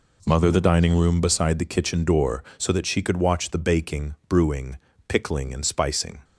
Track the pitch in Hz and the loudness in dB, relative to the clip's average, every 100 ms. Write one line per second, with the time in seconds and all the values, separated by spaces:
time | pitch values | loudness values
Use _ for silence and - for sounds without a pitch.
0 | _ _ - 80 85 87 87 85 85 85 | _ _ 0 4 4 4 4 4 4 4
1 | 85 85 87 - 80 80 - - 85 87 | 4 2 0 0 0 0 -2 -2 -2 -2
2 | 82 80 67 58 - - - 92 - - | 2 2 0 -4 -10 -8 -2 -2 -2 -4
3 | 95 87 90 87 - 95 85 82 80 73 | -2 0 0 0 -4 -4 0 0 -2 -8
4 | 73 - _ 90 80 69 65 65 _ _ | -8 -12 _ 2 2 -2 -10 -14 _ _
5 | - 117 - 76 65 67 71 - 73 - | -4 -4 -2 -6 -6 -6 -6 -2 -2 -2
6 | 50 50 _ | -8 -12 _